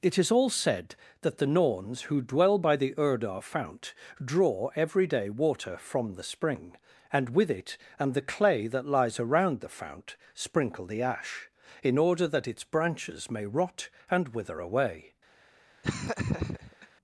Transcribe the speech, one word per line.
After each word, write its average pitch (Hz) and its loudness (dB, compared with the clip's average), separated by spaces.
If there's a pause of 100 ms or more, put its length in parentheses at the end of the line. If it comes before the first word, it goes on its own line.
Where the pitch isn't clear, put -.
"It - 2
is 180 2
all 254 6
said - -2 (260)
that 156 -2
the 143 2
Norns 127 2
who 143 -2
dwell 175 4
by 165 4
the 135 -2
Urdar 117 0
fount 98 -8 (300)
draw 135 2
every 165 2
day 123 0
water 113 -2
from 113 -4
the 90 -12
spring, 123 -4 (360)
and 135 2
with 160 4
it - -6 (220)
and 139 0
the 143 2
clay 143 2
that 127 -4
lies 127 2
around 143 2
the - -12
fount - -14 (180)
sprinkle - -2
the 107 -2
ash, - -6 (320)
in 131 4
order 170 4
that 147 -2
its 117 -10
branches - -2
may 107 -4
rot 151 -2 (200)
and 180 2
wither 98 -6
away. 90 -2 (1900)